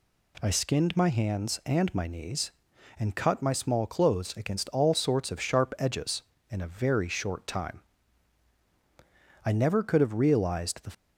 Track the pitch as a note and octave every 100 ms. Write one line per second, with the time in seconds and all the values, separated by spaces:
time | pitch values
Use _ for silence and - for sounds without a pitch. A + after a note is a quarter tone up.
0 | _ _ _ - G#2 - - C#3+ E3+ F3+
1 | F3 A#2 G#2+ G#2 G#2+ - - D3 F#3 F#2+
2 | E2+ E2+ D#2 C#3 - _ _ _ - -
3 | G#2+ - E3 - E3+ C3 - A#2 A2+ -
4 | F3 F#2 F#2 - - F#2+ - C3 D3+ D#3+
5 | - C3 - F2+ - C3 C3 - C3+ -
6 | - - _ _ _ G2+ E2+ F2+ B2+ B2
7 | F2 - G2+ F2+ - G2 D#2 - _ _
8 | _ _ _ _ _ _ _ _ _ -
9 | _ _ _ - A2+ G#2+ C#3 G#3 - D#3+
10 | C3 G#2+ C#3+ C3+ F2+ F2 F2 - - -
11 | _